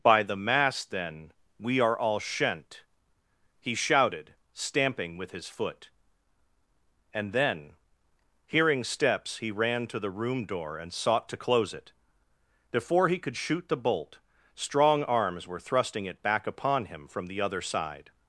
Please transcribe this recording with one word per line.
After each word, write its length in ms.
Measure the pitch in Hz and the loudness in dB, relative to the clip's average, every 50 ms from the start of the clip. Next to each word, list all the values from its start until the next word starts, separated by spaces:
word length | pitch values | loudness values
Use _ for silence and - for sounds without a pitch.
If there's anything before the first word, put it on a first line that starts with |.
| _ | _
"By 200 | 120 110 107 104 | 8 6 6 6
the 140 | 98 101 | 0 -4
mass, 460 | 98 98 110 127 143 143 135 - - - | -2 0 0 2 4 2 2 0 -4 -10
then, 480 | _ 104 95 87 82 78 78 78 80 _ _ _ _ _ _ | _ -4 -4 -4 -4 -8 -10 -16 -18 _ _ _ _ _ _
we 200 | 101 120 131 131 | -4 -2 2 4
are 160 | 120 113 113 | 4 4 4
all 200 | - 120 110 107 | 2 2 0 0
shent!" 680 | 104 - - - - 147 123 92 80 - _ - - - _ _ _ _ _ _ _ _ _ _ _ _ _ _ _ | 0 -4 -6 -2 0 0 0 0 -2 -8 _ -20 -20 -20 _ _ _ _ _ _ _ _ _ _ _ _ _ _ _
he 160 | _ 127 117 | _ -4 -4
shouted, 580 | - - - 143 139 131 110 87 78 76 - - _ _ _ | -2 2 4 6 6 6 4 2 -4 -12 -14 -20 _ _ _
stamping 640 | _ - - - - 151 135 135 127 - 90 85 85 | _ -8 -8 -2 2 2 2 2 0 -2 -6 -6 -6
with 140 | 87 95 - | -8 -10 -8
his 180 | - 90 - | -8 -12 -12
foot; 440 | - - - 110 87 73 _ - - _ _ _ _ _ _ _ _ _ _ _ _ _ _ _ _ _ _ _ _ _ _ _ _ - | -12 -6 -4 -4 -4 -4 _ -20 -20 _ _ _ _ _ _ _ _ _ _ _ _ _ _ _ _ _ _ _ _ _ _ _ _ -6
and 200 | 107 104 101 98 | -6 -6 -2 0
then, 420 | 123 143 131 101 80 73 73 80 _ _ _ _ _ _ _ _ _ _ _ _ _ _ | 0 0 0 -2 -4 -10 -18 -20 _ _ _ _ _ _ _ _ _ _ _ _ _ _
hearing 400 | _ - 156 160 160 143 131 117 | _ 0 2 2 2 2 0 -2
steps, 540 | - - - 151 127 107 92 _ - - - | -6 -2 0 2 2 2 0 _ -10 -10 -8
he 120 | 113 110 | -6 -6
ran 360 | 101 104 113 117 120 120 123 | -2 0 0 0 0 -2 -4
to 120 | 113 - 113 | -4 -6 -4
the 100 | 98 101 | -4 -4
room 360 | 90 101 113 120 131 131 107 | -4 -4 -4 -4 -2 -4 -4
door 320 | 90 101 87 80 76 78 | -4 -6 -6 -6 -8 -8
and 160 | 78 82 87 - | -10 -10 -10 -10
sought 340 | - - 120 113 117 - | -2 2 2 2 2 0
to 100 | - - | -6 -12
close 360 | - - - 123 120 107 - - | -8 0 2 2 2 2 0 -6
it. 180 | 71 _ - _ _ _ _ _ _ _ _ _ _ _ _ _ _ _ _ | -14 _ -18 _ _ _ _ _ _ _ _ _ _ _ _ _ _ _ _
Before 380 | - 120 - - 165 180 185 165 | -4 -4 0 2 4 4 4 4
he 100 | 180 185 | 2 0
could 160 | - 143 120 | -2 -6 -6
shoot 320 | - - - 156 175 - | -6 -2 -2 -2 -2 0
the 80 | - 160 | -4 -4
bolt, 440 | 135 117 127 104 82 73 _ - - _ _ _ _ _ _ _ | 0 2 0 0 0 -2 _ -16 -20 _ _ _ _ _ _ _
strong 480 | - - - - 143 147 151 151 147 147 | -10 -10 -2 2 4 6 6 6 4 2
arms 420 | - 120 117 104 92 87 87 82 | 2 2 2 2 2 -2 -6 -8
were 140 | 90 90 82 | -10 -10 -10
thrusting 460 | - - 135 127 120 - - 110 98 | -6 0 2 2 2 0 -4 -6 -6
it 160 | 92 87 _ | -6 -8 _
back 260 | - 104 107 107 - | 0 0 0 0 0
upon 380 | 110 - - - 139 139 135 104 | -4 -8 -2 -2 0 0 0 -2
him 200 | 82 87 78 87 | -4 -10 -14 -16
from 200 | - - 104 92 | -8 -8 -8 -8
the 160 | 90 95 101 | -6 -4 -2
other 180 | 101 98 95 90 | -2 -2 -2 -4
side. 500 | - - - 95 80 76 73 73 - - _ _ _ | -6 -2 -2 -2 -2 -4 -8 -12 -18 -20 _ _ _